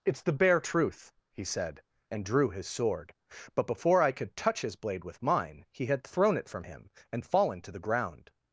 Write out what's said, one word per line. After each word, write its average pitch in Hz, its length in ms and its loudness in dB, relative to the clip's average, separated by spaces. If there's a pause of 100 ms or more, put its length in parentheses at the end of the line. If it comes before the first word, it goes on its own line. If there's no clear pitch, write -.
"It's - 200 0
the 170 100 2
bare 180 260 6
truth," - 540 -2 (160)
he - 140 -10
said, 85 400 -6 (260)
and 107 160 -6
drew 123 240 2
his 92 180 -8
sword. 92 460 -2 (400)
But - 140 0
before 170 340 4
I 143 100 4
could 117 240 -8
touch - 260 0
his 110 140 -6
blade 95 280 -6
with 82 180 -12
mine, 98 480 -2
he - 160 -6
had 135 180 -2
thrown 190 340 2
it - 120 -6
from 92 160 -8
him 71 260 -16 (220)
and 135 160 -6
fallen 151 360 0
to - 80 -12
the 90 120 -12
ground. 104 480 -4 (220)